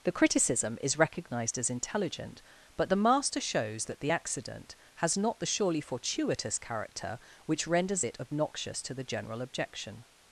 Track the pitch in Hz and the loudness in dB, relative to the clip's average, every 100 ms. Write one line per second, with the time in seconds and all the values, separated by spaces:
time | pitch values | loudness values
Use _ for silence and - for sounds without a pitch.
0 | - - 311 - - 127 110 117 139 147 | 0 4 6 6 4 4 0 -2 -2 4
1 | 160 - - 120 117 - 120 123 - 107 | 4 4 -6 -4 -2 -2 -2 -2 -2 -2
2 | 170 - 113 - - - - - 160 190 | -2 -4 -10 -12 -20 -20 -14 -2 2 4
3 | 220 269 - 285 - 165 110 110 - 120 | 6 4 2 -2 0 0 -2 -4 -6 -2
4 | 139 165 - - - 110 - - - - | 0 0 -2 -6 -6 -10 -12 -20 -20 -2
5 | 170 196 202 - 170 - 196 156 - 123 | 0 2 0 0 -2 2 2 2 -2 -4
6 | - - 285 135 110 - - 113 - - | -2 0 0 0 -2 -4 -4 -4 -4 -6
7 | 92 113 - - - 156 160 170 185 196 | -8 -8 -12 -14 -2 -2 2 2 2 0
8 | 117 - 127 147 151 - - 101 - 127 | -2 -4 -4 0 0 -2 -6 -6 -6 -8
9 | 127 110 107 113 127 - 117 - - 110 | -4 -4 -4 -6 -6 -4 -6 -6 -10 -12
10 | - - - | -18 -20 -20